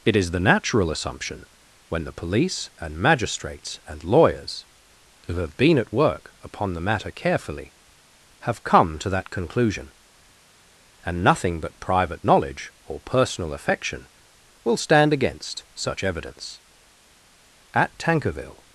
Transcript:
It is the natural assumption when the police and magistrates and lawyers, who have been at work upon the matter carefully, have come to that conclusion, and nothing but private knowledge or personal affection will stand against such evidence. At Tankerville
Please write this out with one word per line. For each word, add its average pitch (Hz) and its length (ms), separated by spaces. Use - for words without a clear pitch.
It 107 120
is 92 160
the 90 80
natural 104 500
assumption - 560
when 82 160
the 71 80
police 110 580
and 78 160
magistrates 104 920
and 76 180
lawyers, 90 600
who 87 100
have 85 220
been 151 200
at - 140
work 113 400
upon 98 320
the 82 60
matter 98 300
carefully, 78 600
have - 240
come 90 360
to 101 100
that 95 200
conclusion, 95 600
and 87 180
nothing 95 380
but - 180
private 90 460
knowledge 101 480
or 73 180
personal 104 500
affection - 540
will 233 120
stand 151 360
against 107 500
such - 260
evidence. 82 580
At - 240
Tankerville 101 680